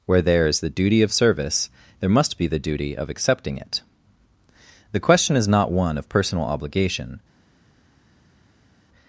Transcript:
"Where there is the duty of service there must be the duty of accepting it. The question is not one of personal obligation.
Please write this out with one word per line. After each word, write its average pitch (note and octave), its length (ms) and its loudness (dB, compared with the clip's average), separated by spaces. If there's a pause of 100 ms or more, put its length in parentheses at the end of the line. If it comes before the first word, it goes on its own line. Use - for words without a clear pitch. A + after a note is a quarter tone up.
"Where F#2 160 4
there E2+ 260 4
is D2+ 120 0
the E2 100 -4
duty G2+ 320 2
of G#2 120 2
service - 560 0 (300)
there F#2+ 100 0
must B2+ 280 2
be F2 100 0
the D#2 120 -2
duty C#2+ 380 -4
of D2+ 120 -6
accepting - 480 -4
it. - 240 -10 (1080)
The G#2 80 -2
question - 360 2
is A2 120 2
not G2+ 240 2
one F2 260 0
of C#2+ 120 -10
personal F#2 360 0
obligation. D2 760 -4 (1900)